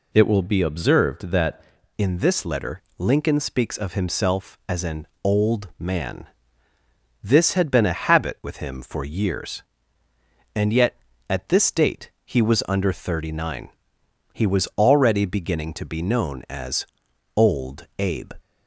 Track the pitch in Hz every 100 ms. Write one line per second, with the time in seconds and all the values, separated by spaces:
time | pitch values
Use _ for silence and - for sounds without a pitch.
0 | _ 107 107 101 95 101 82 78 98 156
1 | 78 67 90 90 80 - _ _ _ -
2 | 98 87 143 185 85 71 62 - _ -
3 | 92 147 156 147 - - 113 - 98 104
4 | 90 - 95 95 - _ - 90 85 78
5 | 76 _ 98 104 107 113 98 - 87 92
6 | 64 50 - _ _ _ _ _ _ _
7 | _ _ 98 143 170 190 156 127 104 82
8 | - 170 80 - - - 71 65 - 78
9 | 71 82 101 58 - - _ _ _ _
10 | _ _ _ _ _ 107 104 117 123 _
11 | _ _ - 92 - 190 - - 139 -
12 | - _ _ 123 110 113 - 95 95 -
13 | - 82 78 78 80 64 52 _ _ _
14 | _ _ _ - 107 95 - - 110 147
15 | 127 104 98 98 87 82 78 80 73 80
16 | 90 123 80 65 - 69 64 - - _
17 | _ _ _ - 110 73 65 69 - -
18 | 98 69 50 - _ _